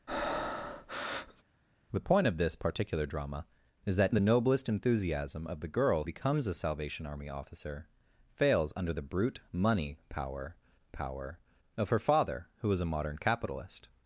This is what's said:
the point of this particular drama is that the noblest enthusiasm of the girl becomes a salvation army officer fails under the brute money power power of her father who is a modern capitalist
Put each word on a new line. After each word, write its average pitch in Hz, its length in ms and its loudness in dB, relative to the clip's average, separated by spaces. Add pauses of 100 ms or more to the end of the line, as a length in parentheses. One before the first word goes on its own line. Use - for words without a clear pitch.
(1900)
the 98 80 0
point 180 260 4
of 87 100 4
this 82 180 2
particular 82 500 0
drama 71 420 -6 (380)
is 95 120 2
that 98 180 4
the 107 60 6
noblest 120 500 4
enthusiasm 87 800 0
of 80 140 -6
the 82 80 -6
girl 95 360 2
becomes 135 440 -2
a 92 80 0
salvation 76 520 -4
army 73 220 -8
officer 71 600 -8 (500)
fails 98 380 4
under 85 180 -2
the 76 80 -4
brute 92 380 0 (120)
money 90 460 0 (100)
power 67 480 -6 (340)
power 67 480 -8 (380)
of 107 140 -2
her 110 100 2
father 92 560 0
who 107 160 -2
is 90 80 2
a 82 100 0
modern 76 260 -2
capitalist - 720 -4 (160)